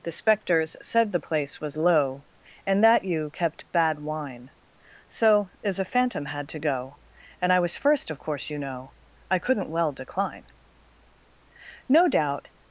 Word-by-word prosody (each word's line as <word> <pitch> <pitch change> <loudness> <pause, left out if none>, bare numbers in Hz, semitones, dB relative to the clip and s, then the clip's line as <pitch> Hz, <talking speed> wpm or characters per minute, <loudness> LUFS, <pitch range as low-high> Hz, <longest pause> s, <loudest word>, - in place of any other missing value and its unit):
"The 170 - -5
Spectres 175 -5 +3
said 230 -2 +3
the 175 - 0
place 150 -3 -3
was 150 0 -4
low, 150 -5 +2 0.4
And 195 +2 +2
that 225 -3 +6
you 160 -5 -2
kept 165 +1 -4
bad 160 -3 +2
wine: 145 -5 -7 0.6
So, 210 -3 +3
as 200 -3 +1
a 190 - -1
Phantom 245 -8 0
had 145 0 -6
to 155 - -5
go, 135 -2 -3 0.4
And 180 0 +2
I 180 - +5
was 175 -1 +1
first, 290 - +1
of 155 - -6
course, 150 0 -5
you 150 - -5
know, 135 -2 -8 0.4
I 185 - +3
couldn't 210 +1 -1
well 165 -1 0
decline." 145 +9 -5 1.4
"No 320 +7 +6
doubt 145 - -1
160 Hz, 160 wpm, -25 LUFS, 145-195 Hz, 1.4 s, that